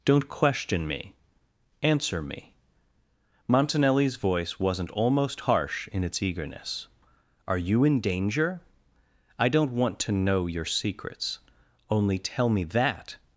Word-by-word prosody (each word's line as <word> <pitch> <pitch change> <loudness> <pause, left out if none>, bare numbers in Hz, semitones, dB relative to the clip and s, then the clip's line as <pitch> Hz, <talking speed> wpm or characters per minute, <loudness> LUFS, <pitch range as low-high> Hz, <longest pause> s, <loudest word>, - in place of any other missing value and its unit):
"Don't 140 0 +4
question 105 - 0
me - - -6 0.7
answer 145 - +2
me!" 70 - -11 0.9
Montanelli's 135 0 +4
voice 90 -6 -1
wasn't 95 -2 -1
almost 130 +6 +1
harsh - - 0
in 95 -2 -3
its 85 +1 -3
eagerness. 90 -6 -5 0.6
"Are 95 - 0
you 105 +9 +2
in 145 -3 +5
danger? 110 - 0 0.8
I 120 - +4
don't 150 -1 +3
want 120 0 0
to 110 - 0
know 95 -2 +1
your 85 -2 -5
secrets; - - -3 0.5
only 100 -3 +2
tell 120 +6 -1
me 100 -5 +1
that!" 80 - -1
105 Hz, 125 wpm, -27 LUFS, 90-140 Hz, 0.9 s, in